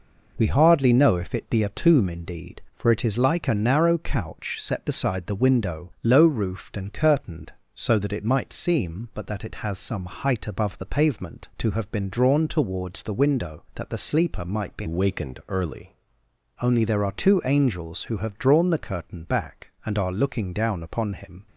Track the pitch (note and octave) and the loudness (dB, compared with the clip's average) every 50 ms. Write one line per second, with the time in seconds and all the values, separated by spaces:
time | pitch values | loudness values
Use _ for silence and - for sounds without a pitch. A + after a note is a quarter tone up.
0 | _ _ _ - _ _ _ - A2+ G2+ E2 C3 D#3 E3 E3+ C#3+ C3+ B2+ A#2 B2 | _ _ _ -20 _ _ _ 0 2 2 4 6 6 6 6 6 4 4 6 6
1 | C#3+ B2 F#2 F2 E2+ - - A#2 - _ - A2+ G#2+ G2+ - - - E3+ E3+ C3+ | 6 4 4 2 -2 -4 -4 -6 -4 _ 0 0 0 0 -4 2 4 4 6 6
2 | G2+ F2+ E2+ E2+ E2+ E2 F2 E2 D#2+ E2+ - - - - _ _ - A#2 A2+ - | 4 0 -2 -6 -8 -8 -8 -8 -10 -12 -14 -16 -18 -18 _ _ 2 2 2 2
3 | - A#2 F#2+ A#2 B2+ C3+ E3 F3 - - A2+ G#2 G#2 A#2 C3+ D3+ E3 E3+ E3+ E3 | 0 -2 0 2 2 2 0 0 0 -2 0 0 2 2 2 4 4 2 2 0
4 | _ - - C3 E2+ D#2+ - _ - - - - - - - - _ - C#3+ - | _ 0 0 0 0 -4 -10 _ -10 -10 -8 -6 -4 -4 -4 -4 _ 0 0 2
5 | - G#2+ F#2 F#2+ F2 - G2+ G2 B2 C3 C3 A#2+ G2+ F#2 D#2+ D#2 E2+ E2+ - _ | 0 0 -2 -2 -4 -4 0 2 4 4 4 2 0 -2 -6 -6 -10 -16 -18 _
6 | - A2+ B2 C#3+ E3 E3 C#3+ A2+ G2+ F#2 F#2 - - - - G2+ F#2+ G#2 - - | 2 4 6 6 6 6 4 0 -2 -2 -4 -8 -12 -8 -8 -6 -6 -6 -4 0
7 | D#3 D#3 D3 - - - E2 D#2+ D#2+ - - _ _ _ _ - - - A#2 G#2 | 2 2 2 2 0 -8 -12 -12 -12 -16 -18 _ _ _ _ -4 0 2 2 2
8 | F#2+ F#2+ G2+ F#2+ G2+ A2 C3 C3 - _ - - - F3 F3 D3 F#2+ E2+ D#2+ F#2 | 0 -2 -4 -2 0 0 0 0 0 _ -4 -2 0 0 0 0 0 -2 -6 -8
9 | A#2+ A#2 - A2 G2 - G#2 G2 - - - - - G#2+ G2 - - - A2+ F#2+ | -10 -8 -8 -10 -6 -6 -6 -6 -6 -8 -8 -6 -4 -4 -2 0 0 0 -2 -2
10 | F2+ F2 - - - C#3 C3+ - - A2 F#2+ - G#2+ G2+ - - - - - C#3 | -6 -8 -10 -4 -2 -2 0 0 -4 -6 -2 -2 -2 -2 -4 -8 -6 -2 2 2
11 | D#3 D#3 B2 - F#2+ E2 E2+ - - - - - - A2 D#2+ A2+ G#2 - - G#2 | 2 2 0 -2 -8 -10 -10 -14 -18 -18 -8 -4 -2 -2 -2 -2 -6 -4 -4 -4
12 | G2 F#2+ F#2 A#2 B2 B2+ C#3 D3+ D#3+ D3+ - E3 C3 F#2 F#2+ F#2 F#2 F2+ - - | -4 -4 0 2 2 4 4 2 0 0 0 0 0 0 -2 -4 -4 -4 -6 -6
13 | - - G2+ G#2 C#3 D3 C#3+ A#2+ F2+ D#2 D#2 - - - - - A2 - A#2 A2 | -6 -4 0 0 2 2 2 0 -4 -6 -10 -14 -18 -14 -10 -10 -8 -4 -2 0
14 | - - - D#3 F3 E3+ - - F2 F2 G2+ G#2+ G2+ - - - G#2+ D#2+ E2 F2 | 0 2 2 2 0 2 0 -4 -2 -2 -2 -2 -2 -4 -6 -8 -6 -4 0 2
15 | G2 G2+ - - - C2 B1+ - - - G2 F#2+ F2+ D#2 B1 A1+ - - _ _ | 2 2 0 -2 -6 -6 -8 -12 -8 -4 -2 -2 -2 -2 -4 -10 -14 -18 _ _
16 | _ _ _ _ _ _ _ _ _ _ _ - B2 B2 B2 A#2 A2+ G#2 A2 G#2 | _ _ _ _ _ _ _ _ _ _ _ -2 0 2 4 4 2 2 2 0
17 | G2+ G2 - - - F#3+ G3+ F3+ - B2+ C#3+ C#3+ C#3+ B2+ F#2+ F2 E2 E2 E2+ - | 0 -2 -2 2 2 4 4 4 2 2 2 2 2 2 0 -2 -8 -6 -4 -4
18 | - - A2+ G2+ G#2+ A2 G2+ _ - C3 D3 D#3+ F3 F3+ E3+ - - - G2 F2 | -4 -2 -2 -4 -4 -6 -6 _ 2 4 4 4 4 2 0 -2 -2 -4 -6 -6
19 | - _ - E2 E2 - B2+ A2+ E2+ D2 - _ - - _ _ - G#2+ G2+ G#2 | -6 _ -12 -12 -4 -2 -2 -2 -2 -4 -16 _ -20 -20 _ _ -6 -4 -2 -2
20 | F#2+ F#2 F#2 G2+ C3+ C#3 - C3+ G2 F#2 F2 G2+ A2 A2+ G2+ E2+ E2 - - A#2 | -2 -2 0 -2 -2 -2 -2 -4 -4 -4 -2 -2 -2 -2 -2 -4 -6 -6 -4 -4
21 | A2 G#2 G2 - - - E2+ F#2 - _ _ | -4 -4 -6 -8 -12 -16 -16 -18 -18 _ _